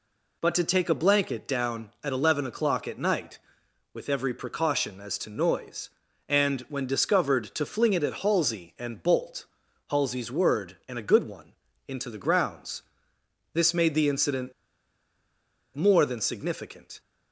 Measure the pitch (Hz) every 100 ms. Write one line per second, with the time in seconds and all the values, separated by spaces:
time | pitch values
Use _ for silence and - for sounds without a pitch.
0 | _ _ _ _ 170 170 170 185 180 147
1 | 175 208 - 107 - 127 123 113 107 _
2 | 147 131 156 143 131 - 151 123 120 110
3 | 139 107 - - _ _ _ _ _ 117
4 | - 139 131 123 123 - 160 131 113 95
5 | 101 - 110 107 170 127 73 - - _
6 | _ _ - 143 143 131 120 139 131 135
7 | - 196 139 127 104 - 147 - 233 185
8 | 143 110 202 196 - 104 87 - 120 104
9 | 175 160 - - - _ _ _ _ 147
10 | 135 127 113 139 180 117 92 - - 123
11 | 101 214 131 92 85 _ _ _ - 131
12 | 123 110 135 180 127 82 - - _ _
13 | _ _ _ _ _ 160 160 170 165 151
14 | 147 139 - 131 127 _ _ _ _ _
15 | _ _ _ _ _ _ _ 135 196 185
16 | 139 120 - 107 151 156 98 87 - -
17 | _ _ _